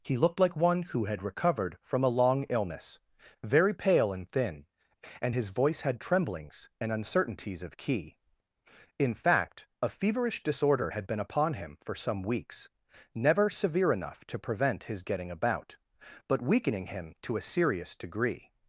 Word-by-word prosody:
He 135 - -1
looked 170 +7 +3
like 180 -2 +5
one 175 +3 +4
who 125 -10 -2
had 105 -1 -4
recovered 100 - 0
from 130 - -1
a 130 - +6
long 125 +3 +4
illness, 105 -11 -3 0.4
very 160 - +5
pale 175 - +4
and 90 -2 -9
thin, 95 - -2 0.6
and 125 0 -1
his 120 -5 -1
voice 140 +9 +1
had 130 -6 -1
tremblings 90 - -2
and 110 - -3
uncertainties 110 - -1
of - - -11
key. - - -4 0.8
In 130 -5 +2
fact, - - +2
a - - +1
feverish 230 +3 -1
disorder 145 -2 +2
had 105 -2 -6
been 110 -2 -2
upon 150 +9 +1
him 80 - -10
for - - -7
some 95 - -3
weeks, 115 +4 -5 0.5
never 160 - +5
severe 185 -3 +2
enough 90 -5 -5
to - - -6
prevent - - -1
his 105 -5 -7
getting 90 -1 -4
about, 85 - -2 0.5
but 135 -2 +1
weakening 120 - +1
him 90 -5 -10
to - - -3
a - - -3
serious - - +1
degree. - - -4
125 Hz, 165 wpm, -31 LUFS, 100-165 Hz, 0.8 s, a